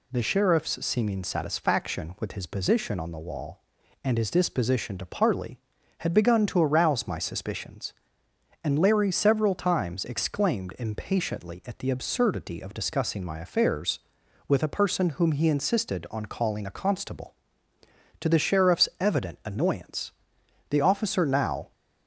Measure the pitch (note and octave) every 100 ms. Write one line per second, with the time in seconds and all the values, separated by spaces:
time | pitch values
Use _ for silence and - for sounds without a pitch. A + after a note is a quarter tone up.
0 | _ B2 A2+ G3 G3+ E3 - - - B2
1 | G#2+ G2 F#2 E2 F2 - - F#3 - -
2 | E2 - G2 - F2 G2 F#2 A#3+ - F#2
3 | E2 E2 E2 C#2+ D2 - _ _ _ _
4 | C3+ A#2 A2 F3 F3 - A#2 B2+ - F#2
5 | F#2+ - A3+ G#2 F2+ B2+ _ _ _ _
6 | E3+ F3 G#3+ A3+ G#3+ F#3 D3+ D#3 E3+ C3+
7 | - E2+ - G#2+ - G2 - G2 - _
8 | _ _ _ _ _ _ D#3 C#3+ F#3+ G#3+
9 | G3+ - G#3 A3 G#3+ F#3 F3+ E3 F2+ F#2
10 | - - - - G3 G#2+ F#2 - A2+ G#2+
11 | - F#3+ - - E2+ F2+ - - C3 B2+
12 | - - A#3+ A2 - F2 - A#2 - C#3
13 | B2 G2+ F2+ D#2+ E2 A3 G3+ D2+ D#2 -
14 | _ _ _ _ - C#3 D3 - G3+ -
15 | F3+ C#3+ E3 D3 D#3+ C#3+ - A#3 - F2+
16 | - A2 G#2+ - A2+ G#2+ G2 - F#3+ F#3+
17 | - - - _ _ _ _ _ _ _
18 | _ _ D#3+ D#3+ - G3 F#3 F3 - _
19 | G3 D#3+ F2+ - - G2+ F3 G#2 - -
20 | - _ _ _ _ _ _ C#3+ D3+ G3+
21 | G#3+ - D3+ C3+ G2+ C#2+ - _ _ _